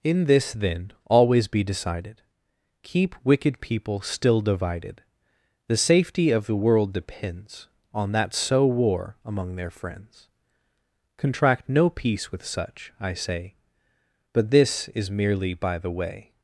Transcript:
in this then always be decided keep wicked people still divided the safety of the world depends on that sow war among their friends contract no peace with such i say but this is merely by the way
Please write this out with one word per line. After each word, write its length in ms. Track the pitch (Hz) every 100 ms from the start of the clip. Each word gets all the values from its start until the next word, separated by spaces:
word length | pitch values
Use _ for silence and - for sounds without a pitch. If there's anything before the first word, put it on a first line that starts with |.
in 220 | 156 180
this 280 | 156 139 -
then 400 | 110 98 85 95 -
always 420 | - 117 120 123 104
be 160 | 107
decided 600 | 98 98 87 85 87 - _ _ _ _ _ _
keep 340 | - 175 185 -
wicked 360 | 131 143 151 127
people 400 | - 113 - 101
still 400 | - - 127 113
divided 640 | 104 95 90 85 - - _ _ _ _ _ _ -
the 80 | 117
safety 540 | - 170 175 - 165
of 160 | 113 110
the 100 | 107
world 360 | 110 110 101
depends 760 | 95 - - 101 87 107 - - _ _
on 200 | 104 101
that 220 | 107 101
sow 320 | - - 131 135
war 520 | 123 117 90 98 -
among 320 | 117 101 92 92
their 140 | 87
friends 580 | - 90 95 104 _ _ _ _ _ _ _ _ _ _ _
contract 500 | 143 - 143 127 -
no 220 | 139 175
peace 420 | - 120 104 -
with 140 | 92 -
such 460 | - 85 - - _
i 140 | 98
say 420 | 90 - 87 90 _ _ _ _ _ _ _ _
but 180 | 117 110
this 380 | 143 139 - -
is 200 | 113 95
merely 420 | 101 101 98 92
by 240 | 90 92 87
the 120 | 90
way 420 | 87 87 98 - _